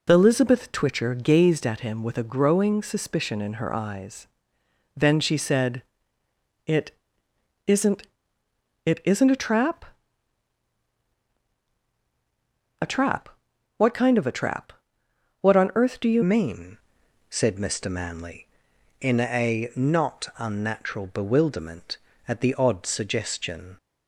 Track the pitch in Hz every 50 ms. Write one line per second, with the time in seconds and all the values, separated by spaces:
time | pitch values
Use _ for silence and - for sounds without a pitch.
0 | _ - 170 175 190 226 233 - - - 254 233 - - - - - 135 - -
1 | 117 120 123 123 117 - 151 165 175 180 165 151 - 123 110 - - 117 110 113
2 | 110 117 - 131 117 113 123 131 143 143 165 185 202 208 208 214 208 - - 208
3 | - - - 160 - - 117 104 104 104 107 110 113 82 - 110 107 104 101 98
4 | 95 101 - - - _ _ _ _ _ _ _ _ _ _ _ _ _ _ 135
5 | 151 147 151 156 - - 156 143 - - 147 131 127 123 120 127 _ _ _ _
6 | _ _ _ _ _ _ _ _ _ _ _ _ _ - 156 151 - - _ _
7 | _ _ _ _ _ _ _ _ _ _ _ _ _ - 202 196 - 208 202 -
8 | - _ _ _ _ _ _ _ _ _ _ _ _ _ _ _ _ 160 165 -
9 | - 170 196 - 269 262 269 269 - - 220 220 240 - - _ - - _ _
10 | _ _ _ _ _ _ _ _ _ _ _ _ _ _ _ _ _ _ _ _
11 | _ _ _ _ _ _ _ _ _ _ _ _ _ _ _ _ _ _ _ _
12 | _ _ _ _ _ _ _ _ _ _ _ _ _ _ _ _ - - - -
13 | 269 - - - _ - _ _ _ _ _ _ _ _ _ _ 208 233 - -
14 | 247 262 254 214 139 127 - - - - - - _ - - _ _ _ _ _
15 | _ _ _ _ _ _ _ _ - 190 196 190 185 - - 220 247 247 - -
16 | - 233 226 233 202 180 202 233 196 120 90 90 85 90 98 _ _ _ _ _
17 | _ _ _ _ _ _ - - - 110 95 95 101 95 - - - 101 90 90
18 | 87 85 85 82 85 85 - - - _ _ _ _ _ _ _ _ _ _ _
19 | - 131 123 120 120 120 123 123 120 117 113 113 117 120 - 131 131 143 165 170
20 | 151 131 - _ - - - - 117 110 104 104 104 110 110 - _ - - 110
21 | 98 92 - 107 101 101 120 143 165 156 120 - 80 80 82 87 - - - _
22 | _ _ _ _ _ - 117 - - 123 131 - 131 123 107 92 - - - -
23 | 110 101 - 113 98 - - - - - 85 82 87 92 95 - _ _ _ _
24 | _